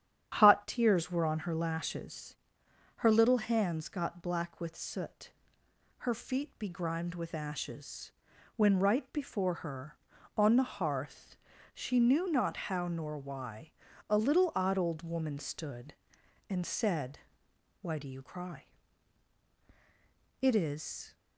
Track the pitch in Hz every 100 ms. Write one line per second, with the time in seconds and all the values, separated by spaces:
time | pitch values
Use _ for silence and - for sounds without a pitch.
0 | _ _ _ - 208 - - - 233 185
1 | 165 175 160 156 175 165 165 160 - 139
2 | - - - _ _ _ _ _ _ -
3 | 226 220 226 254 - 226 190 160 - 190
4 | 170 180 175 175 170 - 165 - - 196
5 | 170 _ - _ _ _ _ _ _ _
6 | 247 233 - 262 294 _ 202 175 165 165
7 | 175 170 165 156 151 147 - 123 - -
8 | - _ _ - - - 208 190 196 254
9 | - 302 262 - 185 170 156 135 143 -
10 | _ - - - 208 240 254 - 165 139
11 | 143 - - - _ - - - - 247
12 | 233 294 370 294 185 - - 185 175 170
13 | 151 151 139 135 123 107 156 _ - -
14 | - 214 220 311 370 190 185 190 170 160
15 | 165 170 156 143 - - 151 123 123 _
16 | _ _ _ _ _ 180 175 - 214 165
17 | 131 143 _ _ _ _ _ _ 180 156
18 | 143 131 - 180 180 165 _ _ _ _
19 | _ _ _ _ _ _ _ _ _ _
20 | _ _ _ _ 262 220 156 151 - -
21 | - _ _